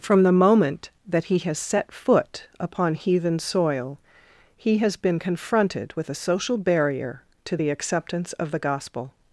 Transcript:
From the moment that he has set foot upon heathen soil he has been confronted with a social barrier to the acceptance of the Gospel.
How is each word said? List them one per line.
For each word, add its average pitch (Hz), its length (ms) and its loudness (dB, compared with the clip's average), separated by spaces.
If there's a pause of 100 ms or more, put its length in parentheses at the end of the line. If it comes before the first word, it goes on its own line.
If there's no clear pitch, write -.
From 196 220 6
the 185 80 6
moment 185 580 4 (180)
that 170 180 0
he 185 140 0
has 160 200 -4
set - 320 -2
foot - 560 0 (120)
upon 170 360 -2
heathen 170 440 0
soil 143 600 -2 (580)
he 214 220 2
has 214 160 0
been 175 240 -2
confronted 185 760 -2
with 160 140 -6
a - 60 -8
social 196 420 -2
barrier 143 680 -2 (220)
to 175 120 -4
the 160 160 0
acceptance 170 640 -4
of 160 160 -6
the 160 80 -4
Gospel. 139 560 -6 (200)